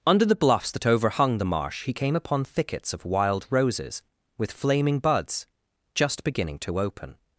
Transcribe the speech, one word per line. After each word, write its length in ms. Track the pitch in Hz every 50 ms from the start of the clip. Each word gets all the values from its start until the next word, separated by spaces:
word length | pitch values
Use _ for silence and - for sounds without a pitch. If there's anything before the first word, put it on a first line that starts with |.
| _
Under 180 | 165 190 202 226
the 100 | 208 220
bluffs 360 | - 160 135 120 98 - -
that 180 | - - -
overhung 520 | 120 117 113 113 107 - - 143 131 120 104
the 60 | 98
marsh 380 | 92 85 80 71 73 - - -
he 100 | 135 123
came 220 | - 139 139 151
upon 300 | 170 _ - 147 139 135
thickets 480 | - _ - 156 - - - _ - -
of 100 | 87 -
wild 420 | 90 92 95 101 101 98 98 - _
roses, 520 | 131 131 135 127 107 - 67 62 - - _ _ _ _ _ _ _
with 140 | - 113 -
flaming 480 | - - - 139 139 143 143 143 143 139
buds, 480 | - 156 147 101 78 - - - - _ _ _ _ _ _ _ _ _ _
just 300 | - 147 135 - - -
beginning 340 | 156 131 - 92 80 71 73
to 220 | - - 87 95
open. 340 | 101 101 - - - - - _ _ _ _